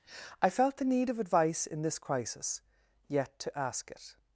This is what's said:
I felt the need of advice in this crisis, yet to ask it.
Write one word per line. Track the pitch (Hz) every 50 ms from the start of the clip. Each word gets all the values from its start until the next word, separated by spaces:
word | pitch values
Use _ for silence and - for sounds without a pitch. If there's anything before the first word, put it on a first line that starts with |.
| _ - - - - - - _
I | - 185
felt | - - 254 277 269
the | - 277
need | 262 254 254 254 247
of | 240 226
advice | 214 175 - 170 160 160 165 - -
in | - - 156 156
this | 160 151 -
crisis, | - - 143 127 117 - - - - - - - _ _ _ _ _ _ _ _ _
yet | _ 143 139 131 - _
to | _ - - -
ask | 143 139 127 113 - - -
it. | - - - - - _ _ _ _